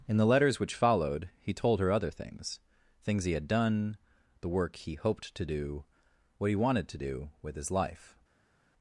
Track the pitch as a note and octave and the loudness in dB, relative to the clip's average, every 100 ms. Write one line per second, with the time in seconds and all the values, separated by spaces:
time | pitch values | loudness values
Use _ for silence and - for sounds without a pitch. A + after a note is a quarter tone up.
0 | - G#2+ A2 C3+ C#3+ A2+ G2+ - A#2 G#2+ | 2 4 6 6 6 4 -4 2 4 4
1 | D2 D2 F2+ _ - G2 A#2+ G#2 F#2+ G#2+ | 2 -2 -6 _ -8 -2 2 2 2 2
2 | E2+ - - - - - _ _ _ _ | 0 -6 -14 -12 -12 -14 _ _ _ _
3 | - G#2 F2+ D#2 D2+ A2 A2+ G#2+ G#2 G#2+ | -2 0 0 -2 0 0 2 0 -2 -8
4 | _ _ _ _ F2+ F#2 E2+ - - D2+ | _ _ _ _ -2 0 -2 -4 -10 -4
5 | A2 G#2+ - - D#2+ D2+ C#2+ D2 - _ | -2 -2 -8 -8 -4 -4 -4 -8 -12 _
6 | _ _ _ _ G#2 G2+ B2 B2 D2+ D2 | _ _ _ _ -2 0 2 0 -2 -6
7 | C#2 C2 D2 _ D#2 C#2+ C#2+ F#2+ E2 E2+ | -6 -6 -10 _ -12 -10 -4 -2 -2 -6
8 | - _ _ _ _ _ _ _ | -20 _ _ _ _ _ _ _